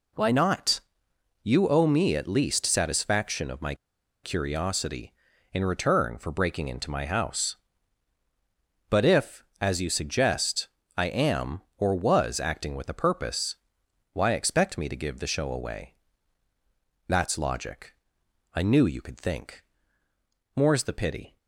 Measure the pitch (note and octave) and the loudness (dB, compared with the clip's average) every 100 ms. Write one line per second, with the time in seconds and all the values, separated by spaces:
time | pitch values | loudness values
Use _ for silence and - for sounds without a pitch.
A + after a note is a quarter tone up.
0 | _ - A3 B2+ F3+ - - - _ _ | _ 0 2 4 2 0 -2 -4 _ _
1 | _ _ _ _ G2 C#3+ G3 D3+ E3 D3 | _ _ _ _ 2 4 6 4 6 4
2 | F3+ D2+ D2+ A2+ A#2 - - - E2 D2 | 4 0 0 0 0 -2 0 0 0 -2
3 | - G#2 - - C#2 B1+ D2 D2+ _ _ | 0 0 0 -6 -6 -4 -6 -8 _ _
4 | _ _ - F2+ C#2+ D#2 F#2 F#2+ D2 C2+ | _ _ -6 -4 -2 -2 -2 -4 -6 -8
5 | A1 _ _ _ _ F#2 F#2+ F2 - F3+ | -12 _ _ _ _ -2 -2 0 2 2
6 | B1+ A#1 - D#2 F2 - C#2 B1 - C#2+ | 2 -4 -6 0 0 0 -6 -6 -6 -6
7 | C#2+ G#2 F2 - - - _ _ _ _ | -2 -2 -2 -4 -6 -6 _ _ _ _
8 | _ _ _ _ _ _ _ _ _ G#2 | _ _ _ _ _ _ _ _ _ 4
9 | B2+ F3 - - _ _ G2 F2+ F2+ - | 6 4 2 -20 _ _ -2 0 -2 -2
10 | D2 - C3 C#2+ - - - _ _ - | -2 0 2 2 -2 -4 -8 _ _ -4
11 | F2+ A2+ D3 D#2 B1+ E2 _ _ G2+ F#2+ | -2 0 0 0 -4 -8 _ _ 0 2
12 | A2 F3+ A#1+ A#1 C#2+ D#2 D2+ C#2 - - | 2 2 2 -2 -4 -4 -6 -6 -8 -2
13 | E3+ - B1+ - - - _ _ _ _ | 0 0 -6 -4 -6 -8 _ _ _ _
14 | _ F#2+ G#2 A2 - - G3 - D2 C2+ | _ -2 0 2 0 0 0 -2 -6 -4
15 | D2 B1+ - - C#2 B1+ A#1+ G#1+ - _ | -6 -6 -6 -4 -4 -4 -6 -10 -14 _
16 | _ _ _ _ _ _ _ _ _ _ | _ _ _ _ _ _ _ _ _ _
17 | - F2+ E2+ - C#2+ B1+ - - - _ | 0 0 2 -2 -2 -2 -8 -12 -20 _
18 | _ _ _ _ _ E2+ F#2+ C#3+ G#2+ B1+ | _ _ _ _ _ -2 4 6 4 0
19 | - B1+ - C#2+ - - _ _ _ _ | -10 -6 -6 -6 -8 -20 _ _ _ _
20 | _ _ _ _ _ - C#3+ C#3+ - - | _ _ _ _ _ 2 4 4 0 -2
21 | F2 - - _ | -2 -2 -14 _